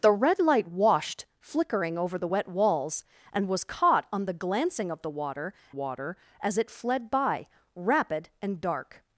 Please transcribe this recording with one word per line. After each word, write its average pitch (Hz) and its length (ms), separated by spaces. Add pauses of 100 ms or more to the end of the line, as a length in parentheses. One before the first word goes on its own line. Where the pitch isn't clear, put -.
The 214 100
red 240 280
light 311 280
washed 180 580 (160)
flickering 190 560
over 175 200
the 180 100
wet 190 220
walls, 170 560 (280)
and 202 160
was 185 160
caught 320 480
on 202 140
the 180 80
glancing 190 580
of 156 100
the 156 80
water 147 440 (160)
water 139 480 (240)
as 196 160
it 226 120
fled 240 400
by, 240 380 (280)
rapid 180 540 (120)
and 196 180
dark. 156 440 (140)